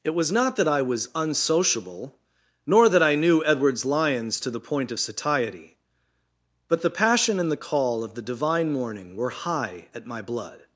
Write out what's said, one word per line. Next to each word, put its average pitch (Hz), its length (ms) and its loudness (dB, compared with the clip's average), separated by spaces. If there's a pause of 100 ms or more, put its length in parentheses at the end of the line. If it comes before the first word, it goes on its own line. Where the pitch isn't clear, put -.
It 160 120 -2
was 160 160 2
not 247 240 2
that 185 120 2
I 143 140 2
was 127 320 -2
unsociable, 147 1000 -2 (500)
nor 214 240 6
that 175 140 6
I 151 120 4
knew 160 300 4
Edward's 135 400 2
lions 135 540 0
to - 100 -6
the 117 100 -6
point 135 320 -4
of 113 80 -6
satiety; 113 800 -4 (920)
but 165 140 0
the 175 80 0
passion 226 500 2
and 165 120 0
the 147 60 -2
call 123 460 0
of 107 120 -10
the 120 60 -8
divine 151 500 -2
morning 107 460 -6
were 123 120 -2
high 117 640 -6
at 117 120 -12
my 120 160 -8
blood. 107 400 -8 (160)